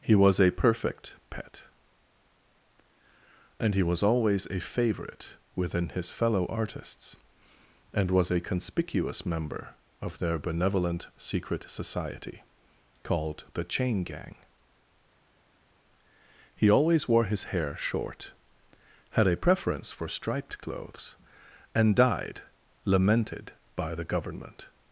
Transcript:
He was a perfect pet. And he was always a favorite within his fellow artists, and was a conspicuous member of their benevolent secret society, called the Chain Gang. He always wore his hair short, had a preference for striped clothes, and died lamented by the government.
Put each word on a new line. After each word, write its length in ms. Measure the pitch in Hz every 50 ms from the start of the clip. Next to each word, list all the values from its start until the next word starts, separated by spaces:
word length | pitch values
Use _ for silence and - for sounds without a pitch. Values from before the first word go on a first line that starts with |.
| -
He 120 | - 107
was 240 | 98 98 98 92 -
a 100 | 95 90
perfect 680 | 90 - - 120 110 - - - - - - - - - _ _
pet. 380 | - - - - - - - - _ _ _ _ _ _ _ _ _ _ _ _ _ _ _ _ _ _ _ _ _ _ _ _ _ _ _ _ _ _ _ _ - _ _ _ _ _
And 160 | 117 107 95
he 80 | 98 90
was 180 | 85 87 85
always 460 | 104 104 120 123 113 107 101 98 -
a 120 | - - 92
favorite 800 | - - - 120 120 117 101 - - - - _ - - - _ _ _ _
within 340 | 92 90 82 - 90 87 82
his 220 | - 92 87 -
fellow 360 | - - 113 117 110 95 90
artists, 720 | - - 110 110 101 - - - - - - - - - - _ _ _ _ _ _ - _ - _ _ _ _ _ -
and 160 | 104 95 90
was 220 | 92 92 87 -
a 100 | 90 87
conspicuous 840 | - - 98 90 - - - - 170 - - - - 67 - - -
member 500 | 90 82 82 78 73 - - - - - _ _ _ _ _
of 160 | - 90 -
their 220 | - 92 85 82 78
benevolent 680 | - 85 82 85 90 98 101 95 90 87 87 87 - - _
secret 540 | - - - - 92 - - 87 82 - -
society, 720 | - - 113 - - 90 82 76 - - - - - - - _ _ _ _ _ _ _ _ _ _ _ _
called 420 | - 95 80 78 78 78 - - - _
the 100 | 87 85
Chain 400 | - - - 127 127 113 98 87
Gang. 340 | - 78 - - - - _ - _ _ _ _ _ _ _ _ _ _ _ _ _ _ _ _ _ _ _ _ _ _ _ _ _ _ _ _ _ _ _ _ _ _ _ _ _ _ - - _ _
He 140 | - 113 101
always 380 | 101 127 151 165 170 156 -
wore 180 | - 113 113 113
his 200 | 98 107 98 -
hair 300 | - - 90 78 71 71
short, 580 | - - - - 80 58 52 - - - - - _ _ _ _ _ _ _ - _ _ - - _ _ _
had 140 | - - 104
a 120 | 95 87
preference 540 | - - 170 185 - - - 78 71 - -
for 160 | - - 80
striped 520 | 78 - - - 113 120 139 - - - -
clothes, 580 | - - - - - - - - - - - _ - - - - - - - - - _ _
and 220 | 113 110 107 101
died 460 | 110 127 123 95 73 50 50 - - - - _ _ _ _ _ _ _
lamented 680 | 98 95 92 92 101 110 117 110 - - - - - - _ _ _ _
by 200 | - 82 80 82
the 100 | 80 82
government. 640 | - - 87 - - 80 76 - - - - - - _ _ _ _